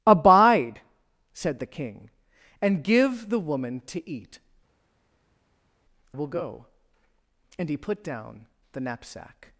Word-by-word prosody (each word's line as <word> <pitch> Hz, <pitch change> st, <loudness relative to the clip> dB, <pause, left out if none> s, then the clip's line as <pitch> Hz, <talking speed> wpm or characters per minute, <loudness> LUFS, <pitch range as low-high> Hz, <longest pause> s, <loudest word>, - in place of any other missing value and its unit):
"Abide," 195 Hz, -, +7 dB, 0.5 s
said -, -, -6 dB
the -, -, -10 dB
king, -, -, -12 dB, 0.5 s
"and 195 Hz, -6 st, 0 dB
give 240 Hz, -, +2 dB
the 235 Hz, +1 st, -1 dB
woman 130 Hz, -7 st, -6 dB
to 165 Hz, +6 st, -11 dB
eat. 100 Hz, -7 st, -14 dB, 1.7 s
will 145 Hz, +3 st, -8 dB
go." 170 Hz, +4 st, -9 dB, 0.9 s
And 175 Hz, -3 st, -5 dB
he 145 Hz, -, -4 dB
put 210 Hz, +3 st, -8 dB
down 110 Hz, -6 st, -12 dB, 0.3 s
the 135 Hz, -, -11 dB
knapsack. 125 Hz, -2 st, -12 dB
165 Hz, 115 wpm, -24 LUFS, 130-210 Hz, 1.7 s, Abide